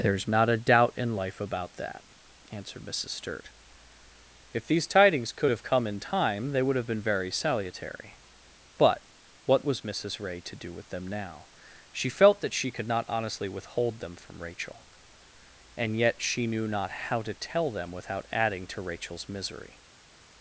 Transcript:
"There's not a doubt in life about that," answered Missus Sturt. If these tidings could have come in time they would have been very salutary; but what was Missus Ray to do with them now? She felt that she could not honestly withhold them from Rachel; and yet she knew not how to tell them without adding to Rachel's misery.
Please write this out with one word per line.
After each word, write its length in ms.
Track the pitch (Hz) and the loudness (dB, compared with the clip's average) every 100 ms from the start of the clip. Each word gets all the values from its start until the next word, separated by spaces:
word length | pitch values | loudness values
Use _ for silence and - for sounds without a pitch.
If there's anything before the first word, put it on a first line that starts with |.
"There's 260 | 104 98 - | 2 2 2
not 220 | 110 113 | 4 6
a 80 | 113 | 4
doubt 360 | 120 120 120 - | 6 6 6 2
in 180 | 120 | -2
life 280 | 107 95 - | -2 -4 -4
about 340 | 101 90 90 | -6 -4 -6
that," 300 | - 52 - - - - - - | -8 -10 -10 -20 -20 -20 -20 -12
answered 320 | 104 98 - | -12 -10 -12
Missus 260 | 101 - - | -8 -8 -8
Sturt. 380 | - - 80 - - - - - - - - - - - | -8 -8 -10 -12 -20 -20 -20 -20 -20 -20 -20 -20 -20 -6
If 120 | 113 | -6
these 220 | - 165 - | 0 0 6
tidings 460 | 196 202 151 117 | 8 8 6 -4
could 180 | - 143 | 0 2
have 160 | 117 | 2
come 240 | - 131 113 | 2 2 2
in 140 | 101 | -4
time 500 | - 196 131 101 131 | -2 0 2 0 0
they 140 | 139 | 0
would 100 | 131 | 2
have 140 | 131 117 | 0 0
been 160 | 110 | -2
very 260 | 107 98 92 | 0 0 0
salutary; 880 | - 156 123 92 - - - - - - - - - - - | -2 0 -2 -4 -8 -12 -12 -16 -20 -20 -20 -20 -20 -20 6
but 280 | 131 - - - - - - | 6 6 -8 -20 -20 -10 4
what 180 | 131 | 4
was 200 | 151 127 | 4 -2
Missus 360 | 107 101 104 - | -4 -6 -6 -6
Ray 200 | 98 87 | -6 -6
to 160 | - - | -10 -10
do 180 | 87 | -10
with 160 | 87 - | -10 -8
them 160 | 90 92 | -8 -6
now? 400 | 104 95 76 - - - - - | -6 -8 -12 -20 -20 -20 -20 -14
She 180 | - 131 | -6 -4
felt 320 | - 202 - | 8 8 8
that 120 | 156 | -2
she 180 | - 131 | -2 -4
could 160 | - 110 | -4 -2
not 180 | 117 - | -2 0
honestly 400 | 113 110 - 101 | -2 -2 -4 -4
withhold 520 | 95 - - 120 113 | -6 -4 0 0 -2
them 160 | 87 87 | -10 -12
from 260 | - 90 | -16 -12
Rachel; 420 | 85 85 - - - - - - - - - - - - | -10 -8 -10 -12 -20 -20 -20 -20 -20 -20 -20 -20 -18 -6
and 200 | 113 110 | -2 2
yet 240 | 117 - | 2 2
she 280 | - - 117 | -4 0 0
knew 180 | 110 110 | 0 -2
not 240 | 104 95 | -2 -4
how 320 | - - 120 | -6 -4 -2
to 100 | 110 | -2
tell 380 | 98 - 165 156 | -8 -4 -2 -2
them 220 | 101 87 | -4 -6
without 340 | 90 - 98 - | -8 -6 -6 -4
adding 340 | 110 110 92 92 | 0 0 0 -8
to 160 | - | -8
Rachel's 460 | 90 85 - 85 - | -6 -8 -8 -10 -8
misery. 500 | 98 - 73 - - - - - - - - | -8 -8 -10 -16 -20 -20 -20 -20 -20 -20 -20